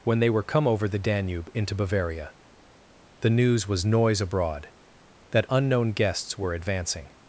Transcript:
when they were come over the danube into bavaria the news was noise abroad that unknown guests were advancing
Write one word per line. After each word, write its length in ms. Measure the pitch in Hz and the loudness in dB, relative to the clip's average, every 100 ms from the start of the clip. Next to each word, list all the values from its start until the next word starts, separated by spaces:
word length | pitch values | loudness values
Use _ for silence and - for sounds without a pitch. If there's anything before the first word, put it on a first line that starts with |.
when 160 | 117 113 | 0 2
they 100 | 117 | 2
were 140 | 110 | 2
come 240 | - 151 143 | 0 0 2
over 200 | 107 104 | 2 0
the 120 | 101 | -2
danube 500 | 104 104 95 87 82 | 0 -2 -2 -4 -6
into 220 | 117 101 | -4 -4
bavaria 580 | 98 98 101 85 80 73 - - - - - - - - - | -2 0 0 -2 -6 -12 -16 -20 -20 -20 -20 -20 -20 -20 -2
the 80 | 117 | 2
news 380 | 117 123 120 98 | 4 4 2 0
was 180 | 95 | -2
noise 340 | 101 113 113 101 | 2 4 2 2
abroad 500 | 95 95 82 76 - - - - - - - | -2 -2 -2 -4 -12 -20 -20 -20 -20 -20 0
that 160 | 113 - | 0 2
unknown 440 | 131 139 127 117 | 0 2 2 0
guests 460 | 104 104 90 - - | 0 0 0 -8 -6
were 160 | 92 | -4
advancing 560 | 85 85 95 87 85 67 - | -4 -2 -4 -4 -8 -10 -20